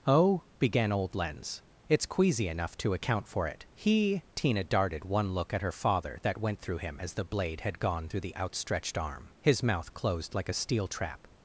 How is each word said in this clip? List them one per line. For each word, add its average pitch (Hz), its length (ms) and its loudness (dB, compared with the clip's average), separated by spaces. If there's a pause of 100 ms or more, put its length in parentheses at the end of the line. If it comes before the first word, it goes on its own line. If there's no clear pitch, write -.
"Oh," 165 380 4 (120)
began 113 340 4
old 98 220 0
Lenz, 78 480 -4 (260)
"it's 151 180 2
queasy 127 420 2
enough 82 300 -2
to 104 160 0
account 101 340 0
for 85 200 -2
it. - 260 -10
He" 208 500 2 (100)
Tina 110 300 2
darted 95 420 2
one 98 280 0
look 90 200 -2
at 95 80 0
her 95 100 0
father 87 520 0
that 95 160 0
went 107 200 -2
through 87 200 -4
him 73 220 -8
as 90 140 -8
the 98 100 -2
blade 85 360 -2
had 92 180 -4
gone 85 300 -2
through 98 140 -4
the 87 160 -8
outstretched - 600 -4
arm. 78 420 -8
His 143 220 4
mouth 98 320 0
closed 87 400 -2
like 95 140 -2
a 92 60 -4
steel 107 320 -2
trap. 76 400 -8 (180)